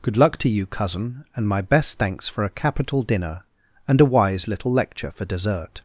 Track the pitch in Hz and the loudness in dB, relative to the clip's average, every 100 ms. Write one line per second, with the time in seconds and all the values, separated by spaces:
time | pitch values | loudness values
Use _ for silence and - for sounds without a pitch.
0 | 131 110 156 - 131 104 95 - 101 90 | 0 4 4 4 -2 0 -4 -4 -4 -4
1 | 117 127 - - 107 101 98 151 147 - | -6 -10 -12 -4 -2 -2 2 2 2 -2
2 | 98 92 - - 101 - 151 - 135 139 | -4 -4 -6 -4 -4 -2 -4 -2 -2 -4
3 | 117 104 85 85 _ _ _ _ - 135 | 0 -2 -2 -8 _ _ _ _ 0 6
4 | 143 123 98 95 - 98 123 127 - - | 6 6 2 0 -4 -4 0 -2 -2 -8
5 | 71 - 95 92 98 92 82 - | -10 -8 -6 -2 -2 -2 -6 -14